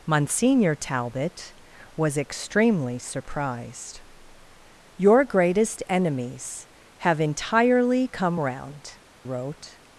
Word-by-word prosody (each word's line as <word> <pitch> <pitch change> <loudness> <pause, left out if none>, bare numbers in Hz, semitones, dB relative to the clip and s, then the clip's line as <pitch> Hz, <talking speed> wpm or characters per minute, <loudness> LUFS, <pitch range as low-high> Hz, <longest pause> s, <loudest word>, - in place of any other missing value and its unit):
Monsignor 170 - +3
Talbot 130 +4 -6 0.4
was 155 -2 -1
extremely 155 - 0
surprised. 125 -2 -8 1.0
'Your 210 +8 +7
greatest 205 -2 +1
enemies 135 -9 -3 0.3
have 165 -2 +1
entirely 245 - +2
come 180 -7 -2
round,' 140 0 -7 0.3
wrote. 130 +4 -10
155 Hz, 80 wpm, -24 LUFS, 135-210 Hz, 1.0 s, Your